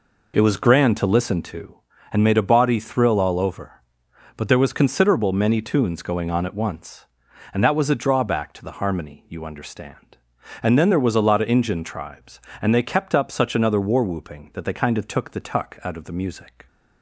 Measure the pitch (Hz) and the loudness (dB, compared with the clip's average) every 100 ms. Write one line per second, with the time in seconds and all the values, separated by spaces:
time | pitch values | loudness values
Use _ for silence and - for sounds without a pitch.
0 | _ _ _ 110 107 95 120 135 135 107 | _ _ _ 2 2 4 4 6 4 2
1 | 98 110 - 90 - 82 - - _ _ | 2 2 2 -4 -4 -12 -14 -20 _ _
2 | - 107 107 107 95 120 123 117 - - | -4 2 4 2 4 4 4 0 -2 0
3 | 120 104 92 90 95 - 76 _ _ _ | 2 2 0 0 -2 -4 -18 _ _ _
4 | _ _ - - 107 127 131 - 139 - | _ _ -20 -10 0 2 2 2 0 2
5 | 190 160 104 95 104 113 110 - 104 85 | 2 2 2 2 2 0 0 0 0 -2
6 | - 90 85 85 90 101 107 80 - - | -4 -4 -2 -2 -4 -4 -4 -6 -14 -20
7 | _ _ _ - - 92 120 151 143 135 | _ _ _ -20 -8 0 0 2 0 0
8 | 135 135 107 80 73 - 82 - 98 92 | 0 0 0 -4 -6 -14 -16 -4 -2 -2
9 | 73 73 _ 82 78 73 - - 73 71 | -6 -14 _ -12 -10 -12 -16 -16 -16 -18
10 | _ _ _ _ - - 113 127 180 180 | _ _ _ _ -20 -4 2 4 4 4
11 | 123 110 107 104 110 123 113 85 80 - | 2 2 4 2 2 0 0 -4 -6 -10
12 | 73 - - - - - 104 120 120 - | -12 -16 -20 -20 -20 -4 0 0 0 -4
13 | - 143 131 - 120 120 113 104 98 123 | 0 -2 -2 -2 -2 0 2 2 0 0
14 | 104 82 - 73 73 - 85 98 127 110 | 0 -6 -10 -18 -14 -8 -8 -2 0 -2
15 | - 135 - 92 - 117 - - 92 80 | -2 -6 -6 -12 -6 -6 -6 -10 -10 -10
16 | 78 87 95 - - _ - _ _ _ | -8 -6 -6 -8 -20 _ -20 _ _ _